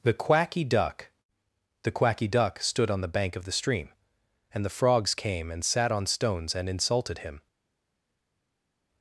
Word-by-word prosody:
THE 115 -3 +4
QUACKY 160 +7 +2
DUCK 130 - -1 0.7
The - - -1
Quacky 110 - +1
Duck 110 -3 +1
stood 115 -3 +1
on 100 -2 -1
the 95 - -4
bank 90 +1 -2
of 90 - -9
the 95 - -9
stream. 95 - -1 0.6
And 100 - -4
the 100 - -5
frogs 125 -6 +4
came 85 -7 -5
and 85 0 -9
sat 120 +7 +2
on 100 -3 -2
stones 90 -11 0
and 90 0 -4
insulted 95 +1 0
him. 80 -3 -12
100 Hz, 160 wpm, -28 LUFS, 90-120 Hz, 0.7 s, THE